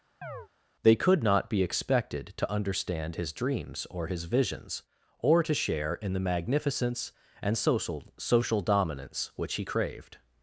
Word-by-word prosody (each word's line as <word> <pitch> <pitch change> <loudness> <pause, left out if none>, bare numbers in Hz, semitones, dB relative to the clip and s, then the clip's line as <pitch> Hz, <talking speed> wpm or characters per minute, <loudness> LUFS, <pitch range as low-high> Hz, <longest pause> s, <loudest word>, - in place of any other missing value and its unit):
They 110 0 +9
could 185 +2 +4
not 100 +1 +3
be 100 -4 +2
expected 90 - -1
to - - -2
understand 90 -6 -2
his 80 -3 -3
dreams 125 - -3
or 85 -2 -4
his 85 -1 -4
visions, 125 +9 -1 0.4
or 165 +2 +5
to 155 -1 -1
share 75 - 0
in 100 -3 -5
the 95 - -1
magnificence 120 - 0 0.3
and 105 +2 +1
social - - 0
social 115 -3 +2
dominance 85 -8 -1
which - - -4
he - - -2
craved. - - -4
100 Hz, 145 wpm, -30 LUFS, 85-120 Hz, 0.4 s, They